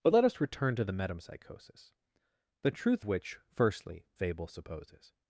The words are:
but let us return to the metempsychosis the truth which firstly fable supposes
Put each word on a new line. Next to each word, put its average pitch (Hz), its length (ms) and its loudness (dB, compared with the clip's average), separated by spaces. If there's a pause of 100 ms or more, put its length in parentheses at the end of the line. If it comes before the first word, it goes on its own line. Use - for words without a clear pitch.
but 165 100 6
let 233 140 6
us - 160 2
return 135 360 0
to 113 80 0
the 98 80 -2
metempsychosis - 1000 -10 (680)
the 143 100 2
truth 233 340 0
which 95 340 -2 (100)
firstly 98 640 -2
fable 87 320 -4
supposes - 680 -16 (160)